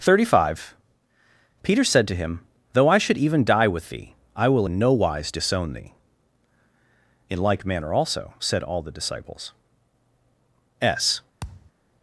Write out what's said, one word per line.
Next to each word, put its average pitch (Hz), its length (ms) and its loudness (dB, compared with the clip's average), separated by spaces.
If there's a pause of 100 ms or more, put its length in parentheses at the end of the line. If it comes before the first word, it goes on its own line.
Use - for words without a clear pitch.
Thirty 185 440 4
five - 300 -8 (840)
Peter 226 220 2
said 117 240 4
to 95 80 -4
him, 85 300 -6 (260)
"Though 131 160 4
I 185 120 6
should - 180 0
even 151 260 2
die 110 240 4
with 85 220 -2
thee, 55 260 -16 (180)
I 110 140 -2
will 127 180 2
in 90 160 -2
no 123 140 2
wise 82 400 -2
disown 82 400 -4
thee." 57 220 -16 (1400)
In 95 80 -4
like 98 260 0
manner 87 300 -4
also, - 440 -4
said - 240 -2
all 85 200 -6
the 76 100 -14
disciples. - 640 -12 (1300)
S - 400 -2 (800)